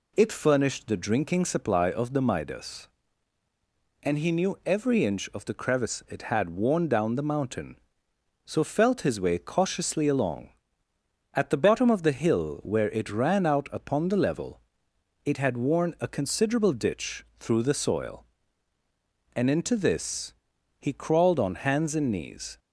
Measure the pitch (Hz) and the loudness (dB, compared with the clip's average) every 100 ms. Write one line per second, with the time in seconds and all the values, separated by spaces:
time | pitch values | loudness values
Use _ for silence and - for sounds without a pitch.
0 | _ - 220 - 151 139 139 - - 101 | _ 2 2 4 4 4 2 -2 -4 -4
1 | 98 120 156 180 175 165 - 90 90 92 | 0 0 0 0 0 -2 0 2 2 0
2 | 123 135 127 90 69 64 - - - _ | -2 0 2 0 -4 -10 -12 -16 -20 _
3 | _ _ _ _ _ _ _ _ _ _ | _ _ _ _ _ _ _ _ _ _
4 | 143 151 165 170 190 - - 202 254 233 | -4 -2 0 0 -2 -4 -2 -2 2 2
5 | 117 98 - 104 - 110 - 127 113 - | 2 -2 -6 -10 -8 -6 -2 0 -2 -6
6 | - 101 - 113 87 87 113 165 165 113 | -10 -14 -2 -2 -2 -2 0 0 2 0
7 | 110 120 151 147 131 - 69 - _ _ | 0 -2 -2 -4 -6 -8 -12 -18 _ _
8 | _ _ _ _ - - 151 - 233 247 | _ _ _ _ -4 -2 0 4 4 4
9 | 147 107 90 87 - - 185 - - - | -2 0 0 0 0 0 0 -2 -4 0
10 | 147 139 95 64 - _ _ _ _ _ | 0 2 0 -4 -12 _ _ _ _ _
11 | _ _ _ - 143 147 190 226 247 214 | _ _ _ -4 0 2 4 4 4 4
12 | 160 123 165 104 78 71 - 107 104 113 | 0 0 2 2 0 -6 -2 0 0 -2
13 | 104 104 139 202 170 143 - 107 - 143 | -2 -2 0 2 2 0 -2 -10 -4 -2
14 | 175 202 113 78 64 - _ _ _ _ | 0 2 0 0 -8 -12 _ _ _ _
15 | _ _ - 139 135 123 127 165 175 - | _ _ -6 0 -2 0 0 2 0 -4
16 | 123 - 143 - 220 233 208 120 98 - | -8 -4 -4 0 0 2 2 2 -2 -2
17 | - - - _ - 113 120 143 - 80 | -10 -10 -16 _ 0 2 2 0 0 -2
18 | 60 - _ _ _ _ _ _ _ _ | -4 -12 _ _ _ _ _ _ _ _
19 | _ _ _ - 127 156 - 233 151 80 | _ _ _ 0 2 2 0 2 2 0
20 | - - - _ _ _ _ _ 147 131 | -4 -8 -10 _ _ _ _ _ -6 -6
21 | - 160 180 160 98 92 135 143 160 151 | 0 4 4 4 0 0 0 0 0 0
22 | 139 95 65 50 - - _ | 0 -2 -6 -12 -14 -16 _